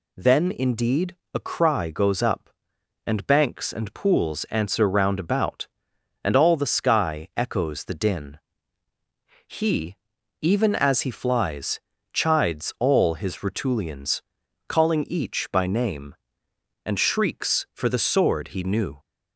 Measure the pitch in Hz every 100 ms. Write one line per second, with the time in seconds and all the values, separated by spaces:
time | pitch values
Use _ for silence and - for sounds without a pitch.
0 | _ - 92 135 180 - 127 113 117 139
1 | 180 - _ 123 - - 165 131 82 80
2 | 101 98 117 - _ _ _ _ _ _
3 | - 107 - 143 139 - - - 107 -
4 | 196 160 80 78 - 110 104 - 104 101
5 | 98 95 87 131 92 - - _ _ _
6 | _ _ - 127 165 160 139 - 127 110
7 | 85 78 80 - 120 101 80 76 - 85
8 | 107 87 71 73 _ _ _ _ _ _
9 | _ _ _ _ _ - 214 120 80 -
10 | _ _ _ _ 156 196 214 202 139 131
11 | 139 - 127 123 87 73 - - _ _
12 | _ - 160 156 95 78 - - 131 135
13 | 87 80 92 - 98 - 131 120 85 69
14 | 69 - _ _ _ _ _ - 165 156
15 | - 170 110 - - 95 92 107 120 73
16 | 71 - _ _ _ _ _ _ - 101
17 | - - 202 - - - - - 120 120
18 | - 196 165 78 73 95 90 107 87 69
19 | _ _ _